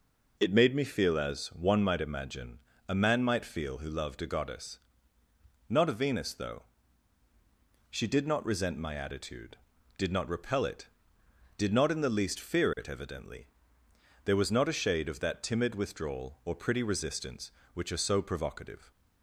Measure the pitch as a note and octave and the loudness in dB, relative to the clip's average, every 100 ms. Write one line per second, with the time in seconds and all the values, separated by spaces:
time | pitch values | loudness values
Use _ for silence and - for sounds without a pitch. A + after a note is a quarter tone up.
0 | _ _ _ _ G#2 G#2 B2+ C3+ B2+ - | _ _ _ _ 4 8 8 6 -2 2
1 | F2+ D#2 C#2+ C#2 - - F2+ G#2 G2+ F2 | 4 4 0 -4 -8 0 4 6 4 2
2 | D2+ C#2+ C2+ C2+ A#1+ A#1+ _ _ - F#2+ | -2 -4 -8 -10 -12 -14 _ _ -4 2
3 | G#2+ A#2+ B2 A#2+ - E2+ C#2+ C2+ D#2 D#2+ | 4 4 4 0 -2 -6 -4 -4 -4 -4
4 | D2+ C2+ D#2+ D#2+ C#2 B1 - - _ _ | -4 -6 -4 -4 -4 -8 -12 -16 _ _
5 | _ _ _ _ - _ _ B2 E3 A2 | _ _ _ _ -20 _ _ 2 4 2
6 | C#3 A2 - - A#1+ A#1 - _ _ _ | 0 0 -2 -8 -8 -8 -16 _ _ _
7 | _ _ _ _ _ _ _ _ _ - | _ _ _ _ _ _ _ _ _ -4
8 | A2 C3+ C#3+ D3 A2 F#2 F#2 D2 D#2 D2 | 2 2 2 0 0 0 0 -2 -4 -4
9 | C#2 C#2 - A#1+ A1+ - _ _ _ - | -6 -8 -12 -14 -16 -20 _ _ _ -4
10 | F#2 F#2 D2+ F2 - C3+ E2+ - - _ | 0 0 0 -4 0 0 0 -4 -16 _
11 | _ _ _ _ - - G2+ A2+ D3+ D#3+ | _ _ _ _ -20 -2 2 4 4 2
12 | C#3 G#2+ F#2+ - - F3 B2+ - - C2 | 2 2 0 -4 -2 0 2 0 -6 -10
13 | C2+ C2+ G1+ A#1 - _ _ _ _ _ | -10 -10 -12 -16 -18 _ _ _ _ _
14 | _ - - G2 G2 A2+ D3 D3+ G#2 E2 | _ -6 2 2 4 4 2 2 2 2
15 | D#2 D2+ E2+ - - A2+ A#2+ G2+ G2 - | 0 -2 -4 -4 -2 0 0 0 -4 -4
16 | D#2 C2 C2 - - E2+ - A#2+ A2+ F#2 | -6 -4 -8 -10 -8 -4 -2 0 0 -2
17 | D2+ - C2+ A#1+ - _ - F2 E2+ E2+ | -2 -6 -10 -12 -14 _ -14 -8 -6 -4
18 | - G2+ F#2+ E2+ D2+ - - - - _ | 0 0 0 -4 -4 -6 -14 -16 -18 _
19 | _ _ | _ _